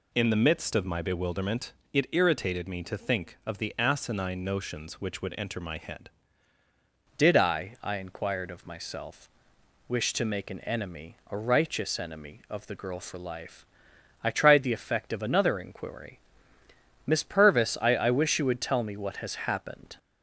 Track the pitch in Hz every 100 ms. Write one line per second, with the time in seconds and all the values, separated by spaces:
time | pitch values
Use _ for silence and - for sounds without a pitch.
0 | _ 123 117 110 127 170 - 110 92 85
1 | 85 87 90 87 95 117 - _ _ 139
2 | 127 165 180 147 95 90 90 87 85 104
3 | - 117 82 - - 104 107 - 120 143
4 | - 104 92 92 92 98 - 78 80 -
5 | 95 - 95 - 101 - 85 80 - -
6 | - _ _ _ _ _ _ _ _ _
7 | _ - 160 147 90 80 95 117 101 101
8 | 95 - 101 95 90 87 - 85 - 80
9 | 76 - - _ _ _ _ _ - 120
10 | - - 113 101 - 101 - 117 95 80
11 | 80 - - 104 113 123 160 - 98 -
12 | 85 78 73 98 - 107 - 101 98 90
13 | - 87 90 82 85 - _ _ - -
14 | _ _ 113 - 151 147 127 110 - 117
15 | - 104 110 175 196 98 90 - - -
16 | 78 - _ _ _ _ - _ _ _
17 | - 156 - - 208 135 110 - 117 110
18 | 117 127 156 - 135 123 - 127 107 101
19 | 98 - 101 - - 101 - - - -
20 | _ _